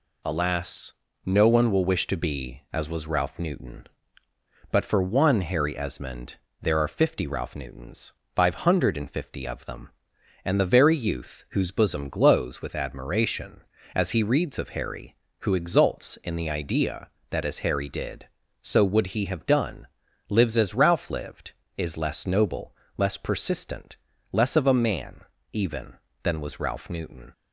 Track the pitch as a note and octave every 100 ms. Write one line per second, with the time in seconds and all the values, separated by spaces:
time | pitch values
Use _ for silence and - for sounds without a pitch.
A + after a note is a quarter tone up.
0 | _ _ D#2 D#2 F2+ F2 F2 - - _
1 | _ _ - G2 A2 A#2 A#2+ F#2+ F2+ F2+
2 | - F2 E2 C#2+ B1+ B1+ _ - D2+ E2
3 | D#2 D2+ C#2+ - E2 C#2+ B1+ A1+ - _
4 | _ _ _ _ _ _ - G2+ - G2+
5 | F#2 A#2 D3 A2+ D#2+ F2+ D2 C2+ C#2+ -
6 | C2+ B1 A#1+ - _ _ E2 D#2 D2+ -
7 | D#3+ - D2+ C2+ A#1+ D2 B1 A1+ A#1 -
8 | - _ _ - F2+ - F3 F#3 B2 D#2
9 | C#2+ D#2 - C#2 B1+ A#1+ - A#1 A1+ _
10 | _ _ _ _ - G2 F#2 B2 D3 D#3+
11 | A2 C2 - - - G2+ F2+ - G#2+ D2
12 | C#2 F#2+ C#3+ F#2 B1 - D2+ D#2 C#2 C2
13 | C2+ F#2+ A2+ - G2 - _ _ - -
14 | F2+ A2+ G#2 C3+ E3+ - - - A1+ G1+
15 | A#1 _ _ _ - F#2 E2+ B2+ C3+ -
16 | - - - E2+ D#2+ D2+ C#2+ C3 F2+ G#1+
17 | - _ _ E2 D2 - F2 D2 C#2+ D#2
18 | B1 A1 - _ _ _ - A#2 G2+ G#2
19 | - A2 F#2 F2+ - C#3+ C#2+ G#1+ A1+ _
20 | _ _ _ G2+ A#2+ A2 G2 G#2+ D#3 E3+
21 | - B1+ A1+ - - _ _ - E2+ D#2+
22 | D#2 - F#2 F#2+ G2+ B1 G1+ _ _ -
23 | G2 - - G2+ - F3+ - A1+ - -
24 | _ _ _ G2+ A#2 D3 C3+ B2+ A#2 E2+
25 | G#1 - - _ _ G#2+ F2+ C#2+ G#1+ -
26 | _ _ F2+ D#2+ D2 - C#2 A#1 - E2+
27 | D#2+ B1 A#1 _ _